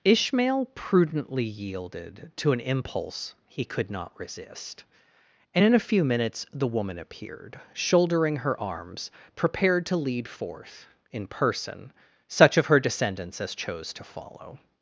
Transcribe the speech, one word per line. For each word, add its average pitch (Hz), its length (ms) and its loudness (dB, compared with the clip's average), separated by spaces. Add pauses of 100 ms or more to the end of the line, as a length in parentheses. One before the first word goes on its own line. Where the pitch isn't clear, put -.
Ishmael 254 680 2
prudently 151 680 2
yielded 95 920 -8
to 151 140 2
an 123 80 2
impulse 123 760 -4 (120)
he - 160 -8
could 104 280 -4
not 92 260 -8
resist, - 680 -14 (720)
and 180 100 6
in 220 120 8
a 240 60 8
few 196 260 4
minutes 120 480 0
the 135 140 0
woman 101 300 -2
appeared, - 640 -14 (140)
shouldering 170 640 2
her 131 220 -2
arms, 90 520 -8 (220)
prepared 175 540 0
to 180 80 0
lead 127 320 -2
forth, - 600 -12 (240)
in 104 140 -6
person, - 680 -4 (360)
such - 300 8
of 151 100 0
her 143 120 6
descendants 98 640 -4
as - 140 -6
chose 82 380 -8
to - 100 -14
follow. - 560 -16 (220)